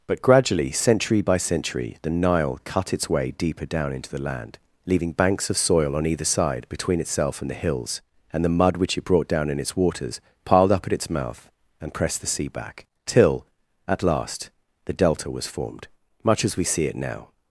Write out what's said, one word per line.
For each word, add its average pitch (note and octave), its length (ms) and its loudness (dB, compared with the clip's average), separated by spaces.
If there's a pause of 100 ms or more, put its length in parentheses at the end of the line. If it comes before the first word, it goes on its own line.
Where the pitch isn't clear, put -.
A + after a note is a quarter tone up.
But F2+ 140 -2
gradually, A2 500 4
century A2 500 2
by F#2 160 2
century, C2 640 -4
the - 80 -4
Nile E2+ 540 0
cut - 300 -2
its - 160 -4
way C#2 220 0
deeper D#2 340 -4
down D2 280 -4
into C2 160 -10
the C#2 120 -8
land, B1+ 360 -8 (280)
leaving F2 260 0
banks F#2+ 380 2
of G2 80 -2
soil D2+ 380 2
on D2+ 100 -2
either D2+ 200 -2
side C#2 440 -2
between - 300 -2
itself D2 420 -2
and C#2 80 -6
the - 120 -8
hills, C2 400 -4 (320)
and E2 100 0
the E2+ 60 2
mud F2 280 4
which F2+ 200 0
it - 80 -8
brought E2 220 2
down D2+ 220 0
in C#2+ 100 -4
its - 160 -8
waters E2 440 -2 (260)
piled F#2+ 260 6
up F#2+ 160 0
at G#2 60 -2
its - 160 -6
mouth C2 400 -6 (300)
and D#2 140 -12
pressed - 280 -2
the - 60 -8
sea - 200 -4
back, - 380 -12 (200)
till, D2+ 400 4 (420)
at F#2+ 160 -2
last, D2+ 460 -2 (360)
the - 80 -6
Delta D#2 360 0
was B1+ 180 -8
formed, A1 400 -8 (360)
much A2 200 2
as G#2 140 -2
we F#2 60 -2
see D#2+ 220 0
it C2+ 100 -4
now. A#1+ 360 -8 (200)